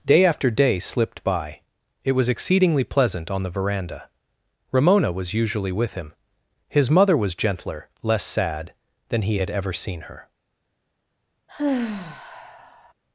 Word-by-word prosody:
Day 175 +6 +6
after 150 -7 +2
day 120 -4 +2
slipped 115 +5 -1
by. 80 -6 -3 0.4
It 135 0 +1
was 130 -2 +2
exceedingly 165 +3 +3
pleasant 105 -12 0
on 95 -1 -3
the 95 - -5
veranda. 95 -1 -5 0.6
Ramona 170 - +4
was 90 +1 -5
usually 105 -4 -1
with 110 +4 -2
him; 80 -5 -10 0.5
his 140 -3 +2
mother 185 +3 +5
was 100 - -1
gentler, 90 -6 -4
less 110 -1 +2
sad, 80 -2 0 0.4
than 115 - -1
he 105 +1 -1
had 95 -1 -3
ever 100 -2 -4
seen 90 -1 -2
her. - - -17
105 Hz, 130 wpm, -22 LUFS, 90-130 Hz, 0.6 s, Day